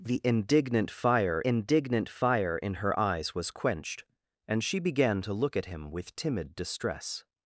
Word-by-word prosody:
The 125 -4 -1
indignant 120 0 +3
fire 105 -10 +2
indignant 125 0 +2
fire 105 -10 +1
in 100 -1 -4
her 100 +1 -1
eyes 95 -7 0
was - - -3
quenched, - - -3 0.4
and 110 +1 0
she 195 - 0
began 140 - +2
to 105 - -4
look 140 +8 -1
at - - -1
him 80 -5 -11
with 90 +3 -9
timid 115 - -4
distress. - - -5
110 Hz, 160 wpm, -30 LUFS, 95-125 Hz, 0.4 s, indignant